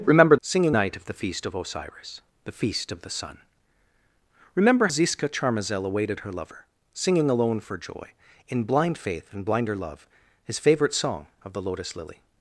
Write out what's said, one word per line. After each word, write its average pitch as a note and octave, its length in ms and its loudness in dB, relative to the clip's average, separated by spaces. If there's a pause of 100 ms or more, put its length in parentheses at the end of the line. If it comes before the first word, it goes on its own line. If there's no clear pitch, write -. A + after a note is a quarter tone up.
Remember D#3 380 8
singing E3 340 2
night G2+ 260 2
of F#2 80 -16
the - 80 -10
Feast - 320 -6
of F#2 100 -6
Osiris - 680 -10 (220)
the - 80 -10
Feast - 400 -4
of E2+ 100 -12
the D#2 80 -16
Sun! - 300 -10 (1120)
Remember A3+ 340 6
Ziska D#3 420 0
Charmazel G#2 560 -2
awaited G2+ 360 -2
her G#2 100 -10
lover, F2 360 -10 (280)
singing E3+ 340 2
alone A#2 300 2
for G#2 180 -8
joy, - 340 -14 (360)
in B2 160 -2
blind D3 360 0
faith E2+ 340 -6
and G2+ 120 -10
blinder A2 300 0
love, E2+ 320 -10 (380)
his - 160 -8
favorite D3 340 4
song F2+ 320 -4 (180)
of G2 100 -12
the G2 80 -6
Lotus F#2 340 -6
Lily! E2+ 240 -14 (200)